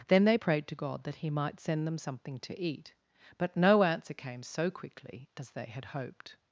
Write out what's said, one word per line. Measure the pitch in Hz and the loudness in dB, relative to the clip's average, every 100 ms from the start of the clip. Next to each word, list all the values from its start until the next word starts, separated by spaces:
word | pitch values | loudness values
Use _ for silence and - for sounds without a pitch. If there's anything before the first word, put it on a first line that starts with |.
| - | 6
Then | 190 | 6
they | 208 226 | 8 4
prayed | - 151 151 | 2 0 -2
to | |
God | 147 143 135 | -8 -6 -6
that | 143 - | -8 -6
he | 160 | -4
might | 147 147 - | -2 -2 -4
send | - 156 160 | -4 -2 -2
them | 160 | -4
something | - 127 - 131 | -6 -8 -10 -12
to | - - | -10 -6
eat; | 175 131 - _ _ _ - _ | -6 -6 -14 _ _ _ -20 _
but | 180 175 | -4 4
no | 185 208 | 6 8
answer | 180 165 - | 6 2 -6
came | 151 139 123 | -12 -12 -12
so | 117 - 175 | -8 -2 -2
quickly | 185 - - 131 - 139 - | -4 -16 -16 -16 -16 -16 -16
as | 131 | -12
they | - 117 | -10 -10
had | 127 113 | -12 -10
hoped." | 143 123 - - - _ | -8 -8 -12 -20 -20 _